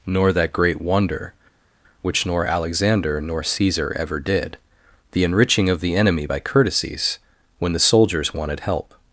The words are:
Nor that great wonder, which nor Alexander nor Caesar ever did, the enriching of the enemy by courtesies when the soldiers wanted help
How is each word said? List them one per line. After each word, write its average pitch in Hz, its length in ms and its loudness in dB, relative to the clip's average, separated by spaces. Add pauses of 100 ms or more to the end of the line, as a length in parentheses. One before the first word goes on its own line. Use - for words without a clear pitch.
Nor 95 280 2
that 82 200 0
great 87 280 0
wonder, 87 520 0 (680)
which - 240 -2
nor 87 200 0
Alexander 85 760 0
nor 80 220 -4
Caesar 85 560 -2
ever 78 200 -4
did, 85 380 -2 (560)
the 90 100 2
enriching 92 460 2
of 90 120 0
the 87 140 -2
enemy 90 320 2
by 73 160 -4
courtesies - 800 -2 (400)
when 87 140 -2
the 82 60 -2
soldiers 87 560 2
wanted 76 260 -4
help - 340 -4 (180)